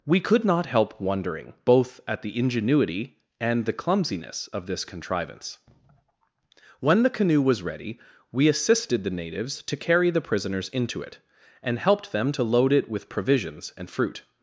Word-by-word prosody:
We 170 +5 +4
could 225 +6 +3
not 175 -4 +2
help 110 -5 +1
wondering 95 -1 -4
both 125 0 +4
at 110 -2 -4
the 105 +2 -7
ingenuity 120 - +1 0.2
and 115 -1 0
the 110 - -1
clumsiness 170 - -2
of - - -8
this - - -4
contrivance. - - -7 1.2
When 165 - +5
the 260 - +5
canoe 175 - +3
was 130 -6 +2
ready, 85 - -8 0.3
we 135 +6 +4
assisted 155 - +3
the 100 - -3
natives 90 - -6
to 145 - -4
carry 175 +4 +4
the 170 -1 +1
prisoners 95 -5 -3
into 125 0 -3
it, - - -16 0.4
and 120 -1 -2
helped 200 - +2
them 140 +2 0
to 145 -3 -1
load 120 +3 +3
it 140 -4 +3
with 105 -2 -6
provisions 135 -2 -1
and - - -11
fruit. - - -3
125 Hz, 165 wpm, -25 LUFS, 110-160 Hz, 1.2 s, When